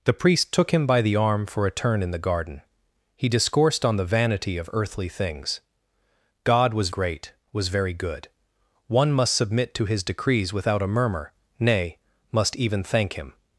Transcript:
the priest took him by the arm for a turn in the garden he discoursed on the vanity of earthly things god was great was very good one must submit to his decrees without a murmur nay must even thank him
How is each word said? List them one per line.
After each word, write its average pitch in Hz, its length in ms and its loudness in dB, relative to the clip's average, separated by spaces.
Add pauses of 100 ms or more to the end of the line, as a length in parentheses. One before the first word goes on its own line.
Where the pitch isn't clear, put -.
the 127 80 4
priest - 380 2
took - 200 2
him 156 160 2
by 123 140 4
the 107 140 2
arm 104 300 2
for 101 220 -2
a 92 40 0
turn 110 300 0
in 87 100 -2
the 87 60 -4
garden 82 440 -4 (540)
he 127 140 -2
discoursed 143 560 2
on 110 120 2
the 95 80 0
vanity 104 520 0
of 85 160 -8
earthly 101 360 -4
things 76 520 -6 (800)
god 120 300 4
was 107 160 0
great 87 440 -4 (200)
was 101 160 -4
very 95 260 -2
good 85 320 -8 (640)
one 139 240 2
must 131 240 2
submit 117 400 -2
to 113 100 0
his 98 160 -2
decrees 98 500 0
without 104 300 0
a 95 60 -2
murmur 104 440 -2 (280)
nay 104 380 0 (340)
must 110 240 0
even 107 260 0
thank 104 300 0
him 71 220 -12 (240)